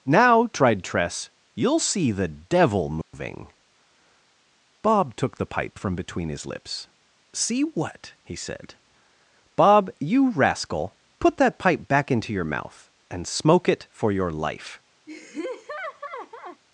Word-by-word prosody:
Now/' 230 - +7
tried 115 - +3
Tress," - - -3 0.3
you'll 325 - +2
see 180 - +1
the 95 -4 -2
devil 90 - +1
moving." 80 +1 -10 1.3
Bob 200 - +2
took - - -4
the - - -4
pipe - - -6
from 90 - -4
between 90 -2 -7
his 70 -2 -9
lips. - - -9 0.5
"See 245 +5 0
what?" 315 +1 -6
he - - -12
said." - - -11 0.8
Bob, 205 -1 +7
you 265 +1 +3
rascal, - - 0 0.2
put 345 -2 +3
that 260 -5 +3
pipe 185 -5 +1
back 140 0 +2
into 115 -3 -1
your 95 -4 -3
mouth, 75 - -8 0.2
and 85 -1 -9
smoke 165 +3 +3
it - - +1
for 110 - -1
your 95 -3 -1
life 75 -2 -7
135 Hz, 130 wpm, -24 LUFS, -, 1.3 s, Now